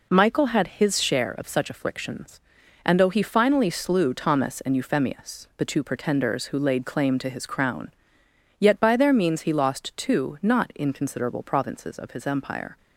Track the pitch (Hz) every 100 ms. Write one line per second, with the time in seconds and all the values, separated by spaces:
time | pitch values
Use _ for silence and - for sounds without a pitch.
0 | _ 190 214 - 277 226 180 - 208 -
1 | - 135 110 - - 151 - - - -
2 | - 110 - - _ _ _ _ - 180
3 | 190 208 190 226 247 285 196 - - 185
4 | 143 127 170 143 123 - - 131 - 147
5 | 123 - - - - - 143 156 - 127
6 | - 143 123 113 - 139 143 127 123 156
7 | 139 131 131 123 - - 131 107 - _
8 | _ _ _ _ _ _ 202 202 220 240
9 | 285 262 170 160 - 156 135 131 - -
10 | - 185 131 147 202 247 - - 143 135
11 | 139 - 120 - - 143 127 - - -
12 | - 127 139 139 - - - - _